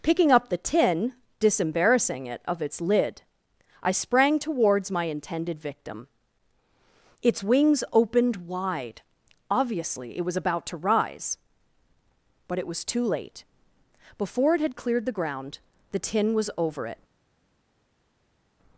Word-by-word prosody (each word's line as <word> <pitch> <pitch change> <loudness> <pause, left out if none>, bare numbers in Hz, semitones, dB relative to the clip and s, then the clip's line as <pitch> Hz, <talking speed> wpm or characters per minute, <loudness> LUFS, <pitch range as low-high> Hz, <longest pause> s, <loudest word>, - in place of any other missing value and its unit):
Picking 330 -1 +4
up 245 -1 +6
the 180 - 0
tin, 225 - +2 0.3
disembarrassing 190 - +3
it 120 -1 -9
of 175 -2 -3
its 150 +2 -5
lid, 200 +5 +1 0.6
I 185 - +2
sprang 265 +9 +4
towards 210 -10 +2
my 175 -2 -1
intended 165 +1 -5
victim. 145 -5 -11 1.1
Its 235 -4 +2
wings 275 +5 +4
opened 230 -4 +3
wide; 180 -10 -5 0.5
obviously 170 - -2
it 175 - -2
was 180 +1 -2
about 170 -1 -2
to 175 - -7
rise; 210 +7 0 1.1
but 180 - -4
it 180 - -3
was 170 0 -5
too 240 0 -1
late. - - -4 0.7
Before 250 - +1
it 340 - +1
had 310 -5 -2
cleared 240 -1 -1
the 255 - -2
ground, 145 -7 -6 0.3
the 195 - -2
tin 215 0 0
was 215 -2 0
over 160 -4 -3
it. - - -10
195 Hz, 130 wpm, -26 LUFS, 165-240 Hz, 1.1 s, up